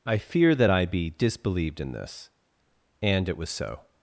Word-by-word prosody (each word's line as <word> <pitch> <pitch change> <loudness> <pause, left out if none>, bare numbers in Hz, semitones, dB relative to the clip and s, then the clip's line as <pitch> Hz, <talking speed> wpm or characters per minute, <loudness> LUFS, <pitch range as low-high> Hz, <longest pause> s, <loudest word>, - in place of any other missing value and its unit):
I 110 -1 +1
fear 165 +8 +4
that 120 -7 +5
I 95 -2 +4
be 85 -2 -3
disbelieved 95 - -2
in 65 -1 -7
this; - - -12 0.7
and 95 -2 +2
it 90 - -3
was - - -8
so. - - -7
95 Hz, 180 wpm, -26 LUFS, 85-115 Hz, 0.7 s, that